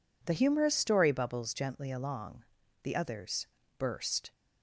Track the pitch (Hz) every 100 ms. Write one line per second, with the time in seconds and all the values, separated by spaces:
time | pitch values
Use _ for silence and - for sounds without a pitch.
0 | _ _ - 165 269 294 302 - - 208
1 | 160 131 123 123 113 - 135 123 139 127
2 | 135 127 98 - - _ _ _ 131 156
3 | 170 110 92 - - _ _ _ 131 107
4 | - - - _ _ _